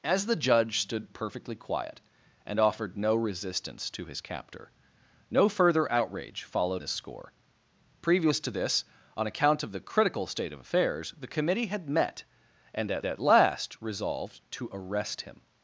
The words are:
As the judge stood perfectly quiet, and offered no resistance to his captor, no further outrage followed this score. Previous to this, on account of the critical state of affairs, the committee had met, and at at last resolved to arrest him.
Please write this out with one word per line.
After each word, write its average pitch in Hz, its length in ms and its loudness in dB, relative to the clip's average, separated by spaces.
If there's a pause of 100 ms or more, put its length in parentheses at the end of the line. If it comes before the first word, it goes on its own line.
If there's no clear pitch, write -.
As 196 220 2
the 226 100 2
judge 117 440 4
stood 107 340 -4
perfectly 110 420 -6
quiet, 62 460 -6 (420)
and 104 160 -2
offered 107 380 2
no 107 160 2
resistance 95 800 -4
to 90 140 -8
his 76 140 -10
captor, - 520 -12 (580)
no 202 180 4
further 170 440 4
outrage 92 520 -2
followed 92 400 0
this 78 140 -6
score. - 420 -10 (680)
Previous 165 380 4
to 127 100 -4
this, 98 340 -2 (320)
on 110 80 0
account 147 380 2
of 113 80 -8
the 95 100 -6
critical 175 460 0
state 82 260 -4
of 71 60 -12
affairs, 82 580 -2
the 135 100 -12
committee 180 380 0
had 180 240 -6
met, 143 360 0 (500)
and 104 160 -2
at 90 140 -2
at 90 140 -2
last 123 600 4
resolved 98 600 -4 (100)
to - 220 -8
arrest 98 480 -4
him. - 240 -16 (180)